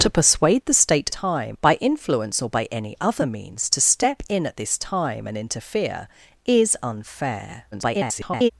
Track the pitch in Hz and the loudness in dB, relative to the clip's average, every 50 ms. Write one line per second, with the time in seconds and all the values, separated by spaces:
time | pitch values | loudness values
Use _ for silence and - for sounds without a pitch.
0 | - 214 - 175 151 - - - 165 156 202 262 _ - 277 - - - 165 147 | 2 2 2 4 4 4 4 4 4 4 4 2 _ 2 2 2 4 4 4 2
1 | - - - - - 190 170 143 110 110 110 - - 147 160 - - 262 302 302 | 2 -4 -8 -4 -4 -2 -2 -2 -4 -6 -6 2 4 4 4 4 2 0 0 0
2 | - - 143 117 107 107 98 - 131 113 - 113 113 - 117 113 107 107 - _ | 0 0 0 0 0 -2 -4 -4 -4 0 -2 -2 -2 -2 -6 -6 -6 -8 -8 _
3 | 151 214 - - 160 131 110 104 98 95 92 101 - - - 143 - - - _ | -2 -2 0 0 -2 -2 -2 -6 -10 -12 -8 -8 -2 -2 0 2 2 2 2 _
4 | - 262 277 _ - - 208 190 160 120 - - 107 - - - - - 196 185 | 2 0 0 _ -4 -2 0 0 0 -2 -4 -6 -6 -6 -6 -6 -6 -4 -2 -2
5 | 165 135 107 110 107 104 107 107 110 113 - 113 - - - 214 190 120 95 - | 0 -2 -4 -6 -8 -6 -6 -6 -6 -6 -8 -10 -10 -4 -4 -2 -2 -2 -4 -8
6 | - - _ - - _ _ _ _ - 247 233 226 220 - - - 120 110 107 | -12 -14 _ -20 -20 _ _ _ _ 4 6 6 6 4 2 -2 -2 -6 -6 -6
7 | 107 - - - 151 131 110 98 101 101 - 113 - _ 107 101 123 117 113 101 | -10 -14 -8 -6 -4 -4 -4 -6 -8 -14 -16 -18 -18 _ -10 -4 -2 0 0 0
8 | - 117 - - 104 - 113 - 247 233 _ | -2 -2 -4 -8 -6 -6 0 2 2 2 _